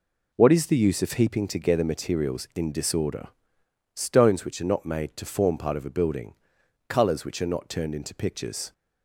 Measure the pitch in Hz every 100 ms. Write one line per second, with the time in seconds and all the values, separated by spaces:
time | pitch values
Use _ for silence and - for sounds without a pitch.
0 | _ _ _ - 120 165 151 147 104 87
1 | 92 - 110 113 101 90 80 82 82 78
2 | - 82 71 64 - - 82 76 - 85
3 | 76 - - _ _ _ _ _ _ -
4 | - 131 117 90 90 - 87 101 82 80
5 | 73 - - - 95 80 76 73 67 87
6 | 85 69 52 _ _ _ _ _ _ -
7 | 107 76 - - 87 87 - 87 78 76
8 | 71 - 95 - 58 - - _ _ _